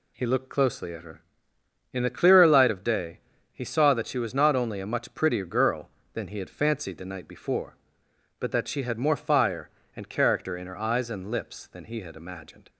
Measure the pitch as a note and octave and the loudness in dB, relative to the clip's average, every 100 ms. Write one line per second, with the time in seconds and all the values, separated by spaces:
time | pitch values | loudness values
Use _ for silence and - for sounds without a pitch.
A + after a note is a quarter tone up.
0 | _ _ A#2+ B2+ C3 - C3 - F2 E2 | _ _ 0 0 -2 0 0 0 -8 -10
1 | D#2+ E2 _ _ _ _ _ _ _ B2+ | -12 -18 _ _ _ _ _ _ _ -4
2 | B2 - F3 F#3+ E3 C#3+ B2+ F#2+ G#2 G#2+ | -4 4 6 8 8 8 4 2 0 -2
3 | E2+ E2+ _ _ _ - B2 - D3 A#2 | -2 -10 _ _ _ -10 -4 2 4 4
4 | A2 C3 A2+ C3 D3+ C3+ A#2 G2+ G2 A#2 | -2 -4 -2 2 2 2 0 -4 -2 -4
5 | - - D#3 A#2 F2+ A2 C3 D#2+ D2 _ | -6 -2 0 0 -2 0 2 0 -10 _
6 | _ A#2 F#2 G#2 F#2 - D3+ D3+ - E2 | _ -8 -6 -6 -8 -2 -2 0 -4 -8
7 | F#2 F#2+ E2 F2+ - A#2+ D2 _ _ _ | -8 -8 -10 -10 -4 -2 -4 _ _ _
8 | _ _ _ _ B2 A#2+ - C#3+ B2 A2 | _ _ _ _ -4 -2 -4 -6 -4 -2
9 | C#3+ D3+ - C#3+ A2 E2+ - _ _ - | 0 -2 2 2 2 -2 -10 _ _ -14
10 | G#2 - C3 G#2 - F2+ F2+ F#2 A2 B2 | -8 0 2 2 -2 -8 -8 -6 -2 -2
11 | A#2 G2+ F#2+ A2+ - - - F#2 E2 A#2 | -2 -8 -4 -6 -6 -18 -16 -16 -10 -8
12 | F2+ D#2 F2 F2+ D#2 - - | -8 -12 -10 -12 -14 -20 -20